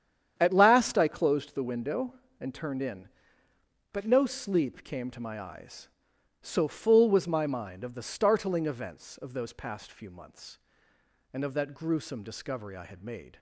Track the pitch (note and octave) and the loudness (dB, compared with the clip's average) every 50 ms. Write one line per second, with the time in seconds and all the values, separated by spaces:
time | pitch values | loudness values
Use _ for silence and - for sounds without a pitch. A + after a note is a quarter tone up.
0 | _ _ _ _ _ _ _ _ E3+ F3+ F#3+ F#3 G3+ A3 A#3+ B3+ A#3+ - - G3+ | _ _ _ _ _ _ _ _ 2 4 8 8 10 10 8 6 4 2 2 4
1 | E3 D3+ - - F3 D3+ D3 C#3+ - - _ C#3 C3 A#2+ B2 A#2+ A#2 C3+ E3 A3+ | 4 2 2 2 2 2 2 2 -2 -4 _ -4 -4 -2 -4 -4 -2 -2 -2 -2
2 | C4 A#3+ - - _ _ _ _ - C3+ B2+ - D#3+ D3 C3+ C3 C3+ B2+ G2+ F#2 | -4 -6 -8 -18 _ _ _ _ -10 -10 -8 -6 -6 -6 -4 -4 -4 -4 -6 -8
3 | F#2+ G2 _ _ _ _ _ _ _ _ _ _ _ _ _ _ _ _ - G3+ | -14 -20 _ _ _ _ _ _ _ _ _ _ _ _ _ _ _ _ -8 -6
4 | G3 A3 A#3+ C4+ C#4+ - - - - G3+ G3 F3 D3 A#2+ - - _ - D3+ C3 | 2 4 4 6 4 2 -4 -8 -6 0 2 2 2 0 -4 -12 _ -8 -6 -6
5 | B2 B2+ - B2 A#2 A2+ A2 G#2+ F#2+ F2+ D#2+ E2 F2 - - - - _ _ _ | -6 -8 -8 -10 -10 -8 -8 -8 -8 -10 -12 -14 -18 -18 -20 -20 -20 _ _ _
6 | _ _ _ _ _ _ _ _ _ - - G3+ D#3+ D3 - - - A3 A3+ A3+ | _ _ _ _ _ _ _ _ _ -4 -2 -2 -2 -2 -4 -4 4 6 8 8
7 | A#3 A3+ G3 F#3+ - E3+ E3 D#3 D#3 D3 C3+ A#2+ G#2+ F#2 F#2 F#2 A#2 B2 B2 B2 | 8 6 4 2 2 2 -2 0 0 -2 -2 -4 -6 -8 -10 -10 -10 -10 -10 -10
8 | A2 - - - A3 G3+ A3 G#3 - G3 F3+ E3+ D#3+ D3+ C3 A#2 A#2+ F#2 D#2 - | -12 -12 -4 2 4 4 4 2 0 -2 -2 -2 -2 -4 -4 -6 -8 -10 -10 -14
9 | - - - - - C3 B2 C3 A#2 A2+ - - - B2 G#2+ G#2 - - - - | -20 -20 -16 -14 -14 -10 -8 -8 -8 -8 -10 -12 -10 -10 -10 -10 -14 -20 -18 -16
10 | A2+ F#2+ F2 F2+ D#2+ D2 _ - - - - _ _ _ _ _ _ _ _ _ | -16 -14 -14 -16 -18 -20 _ -20 -20 -20 -20 _ _ _ _ _ _ _ _ _
11 | _ _ _ _ _ _ - C3 C#3 C#3+ C3 D3 C#3+ C#3 C3+ - D#3+ D#3+ E3 D3+ | _ _ _ _ _ _ -8 -6 -6 -4 -2 -4 -4 -4 -8 -8 -2 -2 -2 -2
12 | - - C#3 A#2 G2+ A2 G#2 - - - C3+ A#2+ G#2+ G2+ F#2+ F#2 F2 - G2+ F2 | -2 -6 -10 -10 -10 -12 -14 -12 -8 -8 -8 -8 -8 -10 -12 -12 -14 -14 -16 -14
13 | G2 A#2 A#2+ F#2+ C#2+ B1+ - _ | -12 -12 -12 -12 -12 -16 -20 _